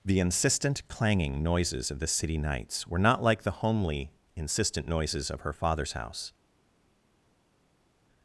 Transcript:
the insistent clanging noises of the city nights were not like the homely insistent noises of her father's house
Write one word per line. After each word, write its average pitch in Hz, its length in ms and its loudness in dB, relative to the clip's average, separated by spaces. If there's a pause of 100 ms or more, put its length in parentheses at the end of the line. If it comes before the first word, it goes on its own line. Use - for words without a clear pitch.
the 98 160 4
insistent 92 680 2
clanging 82 560 2
noises 82 480 0
of 73 80 -6
the 80 80 -2
city 80 320 0
nights 71 480 -4
were 85 100 -2
not 110 260 4
like 113 200 4
the 101 140 -2
homely 87 540 0 (220)
insistent - 540 -2
noises 78 420 -2
of 73 120 -8
her 73 100 -4
father's 78 400 -2
house 57 400 -10 (1900)